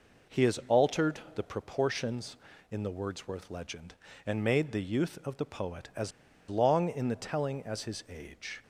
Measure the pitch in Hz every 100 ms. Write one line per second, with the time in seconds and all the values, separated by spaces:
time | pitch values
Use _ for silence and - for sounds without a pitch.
0 | _ - _ - 123 - - 117 143 -
1 | 156 151 - - - 107 - - 135 -
2 | 120 120 117 - - - _ 107 104 90
3 | 101 95 - 92 - 87 85 82 87 -
4 | - - - 107 107 135 151 107 92 117
5 | - - - 131 - - 95 85 - -
6 | 107 - - - - 104 123 160 175 143
7 | 127 110 - 156 143 139 110 107 - 104
8 | - 82 71 80 - -